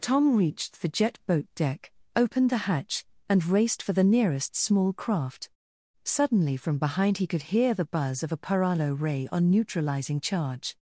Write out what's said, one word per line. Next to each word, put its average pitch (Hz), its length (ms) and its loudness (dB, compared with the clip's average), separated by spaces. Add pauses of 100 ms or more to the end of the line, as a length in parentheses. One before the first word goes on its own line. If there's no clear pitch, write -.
Tom 277 340 2
reached - 460 0
the 170 60 -4
jet 214 400 -2
boat 160 180 0 (100)
deck, 147 360 -4 (240)
opened 247 340 2
the 233 160 -2
hatch, - 400 -2 (240)
and 190 160 4
raced 208 380 2
for 185 100 -4
the 185 100 4
nearest 190 520 2
small 190 380 0
craft. 156 560 -4 (540)
Suddenly 185 540 0
from 147 220 -2
behind 180 400 0
he 185 80 0
could 160 160 -4
hear 233 320 0
the 170 100 -2
buzz 139 380 -4
of 156 80 -4
a 165 60 -2
paralo 175 640 0
ray 143 320 -4
on 175 200 2
neutralizing 147 680 -2
charge. 139 560 -6 (200)